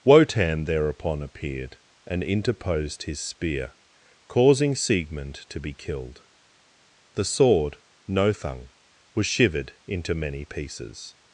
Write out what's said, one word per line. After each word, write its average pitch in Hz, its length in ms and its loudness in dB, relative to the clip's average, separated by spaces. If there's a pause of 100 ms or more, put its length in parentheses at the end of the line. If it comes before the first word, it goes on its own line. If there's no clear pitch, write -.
Wotan 104 600 6
thereupon 76 560 -2
appeared 67 560 -10 (300)
and 90 160 -4
interposed 90 800 -2
his 76 160 -8
spear, 69 560 -6 (520)
causing 135 480 4
Siegmund 78 600 -2 (140)
to - 100 -10
be 71 140 -8
killed. 65 500 -10 (880)
The 101 120 -2
sword, 87 520 2 (300)
"Nothung," 95 640 -2 (440)
was 104 120 0
shivered 78 480 0 (120)
into 87 300 -4
many 73 300 -6
pieces. - 680 -14 (180)